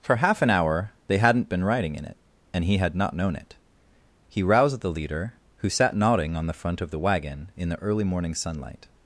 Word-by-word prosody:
For - - +2
half - - +3
an - - +5
hour 85 +5 +2
they 95 - +2
hadn't 120 +3 +4
been 90 0 -1
riding 105 -7 0
in - - -10
it, - - -16 0.4
and 90 -2 -1
he 100 +2 +3
had 90 -2 0
not 100 +2 -1
known 90 0 -1
it. - - -15 0.7
He 100 - -2
roused 130 +8 +4
the 95 - -2
leader, 80 +7 -6 0.2
who 100 - -2
sat 125 +6 +3
nodding 105 -7 +2
on 80 +1 -4
the 80 - -3
front 85 +1 -6
of 90 -4 -6
the 80 - -6
wagon 80 -3 -2
in 90 -1 -5
the 85 - -6
early 105 +1 0
morning 90 -4 -2
sunlight. 80 -4 -7
90 Hz, 225 wpm, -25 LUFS, 80-105 Hz, 0.7 s, an